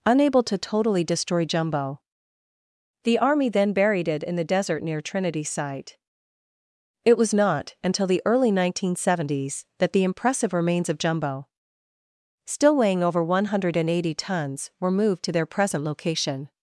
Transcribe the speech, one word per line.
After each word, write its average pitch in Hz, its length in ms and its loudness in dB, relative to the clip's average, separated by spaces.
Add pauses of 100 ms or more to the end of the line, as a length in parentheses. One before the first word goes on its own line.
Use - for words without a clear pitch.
Unable 262 400 4
to 208 140 -2
totally 208 460 0
destroy 170 420 0
Jumbo, 151 560 -4 (1000)
the 233 160 2
Army 277 300 2
then 202 220 2
buried 190 360 2
it 151 160 -2
in 175 120 -4
the 170 80 -2
desert 185 380 -2
near 156 180 -4
Trinity 160 440 -4
Site. 143 520 -8 (1080)
It 233 120 6
was 214 180 2
not 196 480 0
until 185 240 0
the 185 180 2
early 254 260 4
nineteen 180 440 0
seventies 147 720 -2 (100)
that 175 160 0
the 190 100 4
impressive 196 500 0
remains 175 360 0
of 160 80 -2
Jumbo, 151 480 -2 (1000)
still 294 300 4
weighing 196 280 2
over 175 200 2
one 185 220 0
hundred 190 320 -2
eighty 170 380 0
tons, 147 640 -6
were 185 120 -2
moved 196 320 0
to 175 100 -6
their 165 120 0
present 185 380 -2
location. 151 640 -6 (200)